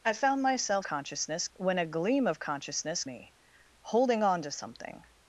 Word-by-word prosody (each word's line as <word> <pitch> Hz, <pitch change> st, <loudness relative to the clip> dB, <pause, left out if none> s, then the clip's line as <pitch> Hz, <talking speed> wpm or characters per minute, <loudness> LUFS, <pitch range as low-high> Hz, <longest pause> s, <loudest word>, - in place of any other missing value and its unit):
I 225 Hz, -1 st, +3 dB
found 270 Hz, +4 st, +2 dB
myself 240 Hz, -7 st, +2 dB
consciousness, 150 Hz, +1 st, -3 dB
when 185 Hz, -1 st, 0 dB
a 170 Hz, -, 0 dB
gleam 210 Hz, -, +1 dB
of 160 Hz, -2 st, 0 dB
consciousness 150 Hz, +3 st, -3 dB
me, 125 Hz, -3 st, -14 dB, 0.5 s
holding 235 Hz, -1 st, +3 dB
on 185 Hz, -4 st, +4 dB
to 145 Hz, -2 st, -8 dB
something. 120 Hz, -3 st, -10 dB
180 Hz, 160 wpm, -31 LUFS, 150-225 Hz, 0.5 s, on